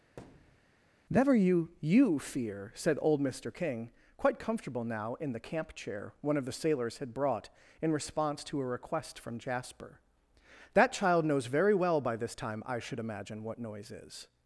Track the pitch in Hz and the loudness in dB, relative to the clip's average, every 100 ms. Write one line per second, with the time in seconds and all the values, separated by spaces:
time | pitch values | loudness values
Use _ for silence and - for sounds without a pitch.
0 | _ - - - _ _ _ _ _ _ | _ -20 -20 -20 _ _ _ _ _ _
1 | _ 180 269 247 185 175 160 - 147 220 | _ 4 6 6 6 4 0 -6 4 6
2 | 262 147 - 143 113 98 101 - 170 131 | 6 2 -2 -4 -4 -6 -10 -2 0 2
3 | 156 151 135 - 120 - 165 117 117 _ | 4 4 0 -2 -10 -4 -4 -4 -10 _
4 | _ - 277 - - 220 - 127 117 110 | _ 0 0 0 -4 -4 -4 -6 -4 -4
5 | 110 123 151 117 - 165 160 - - 101 | -6 -4 -6 -6 -6 -8 -8 -10 -8 -8
6 | 98 - 143 147 127 - 160 143 117 - | -10 -6 -2 0 -2 -2 0 2 0 -4
7 | 135 120 139 110 - _ - - 160 151 | -8 -2 0 0 -6 _ -20 -4 0 0
8 | - - 156 147 - 147 127 123 - 160 | -2 -2 -2 -2 -6 -4 -2 -4 -4 -6
9 | - - - 117 135 123 - - - - | -6 -14 -10 -8 -6 -6 -6 -16 -18 -18
10 | _ _ _ _ _ - - 196 247 - | _ _ _ _ _ -20 2 4 4 4
11 | 196 170 156 139 120 139 202 202 180 156 | 4 6 4 2 2 2 4 4 4 2
12 | 127 113 113 - 120 107 107 120 - 117 | 0 -2 -4 -4 -6 -6 -6 -6 -6 -6
13 | 113 101 101 107 110 110 117 104 104 101 | -6 -8 -10 -8 -8 -8 -8 -10 -12 -16
14 | - - - _ | -16 -18 -20 _